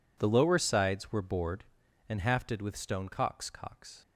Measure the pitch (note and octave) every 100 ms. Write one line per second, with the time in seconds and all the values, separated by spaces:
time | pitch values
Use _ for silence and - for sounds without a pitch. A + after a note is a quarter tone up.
0 | _ _ G#2 A#2 D#3+ F3+ - G#2+ F#2+ G2
1 | - A2 F#2+ F#2+ E2+ F#2+ - _ _ _
2 | - A2 A2+ B2 - G#2+ G2+ - - G2
3 | F#2+ - B2+ - - - - - - -
4 | _